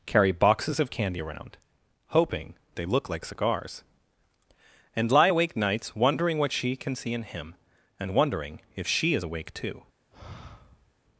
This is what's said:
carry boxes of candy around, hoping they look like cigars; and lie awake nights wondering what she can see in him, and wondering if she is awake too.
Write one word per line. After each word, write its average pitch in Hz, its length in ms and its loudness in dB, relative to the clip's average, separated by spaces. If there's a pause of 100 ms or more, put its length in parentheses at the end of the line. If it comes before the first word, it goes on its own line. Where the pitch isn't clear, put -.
carry 98 260 4
boxes 104 480 4
of 135 100 0
candy 90 320 -4
around, - 380 -10 (500)
hoping - 480 0 (200)
they 85 100 -4
look 110 240 0
like 85 160 -4
cigars; - 580 -4 (1120)
and 113 160 2
lie 156 160 8
awake 175 300 2
nights 104 400 0
wondering 156 420 2
what 147 140 0
she 127 240 -2
can 131 200 -6
see 120 180 -6
in 117 100 -4
him, 82 320 -10 (440)
and 95 160 -4
wondering 95 460 0 (140)
if 92 120 -4
she 165 280 0
is 90 100 -2
awake 80 300 -8
too. - 300 -8 (1400)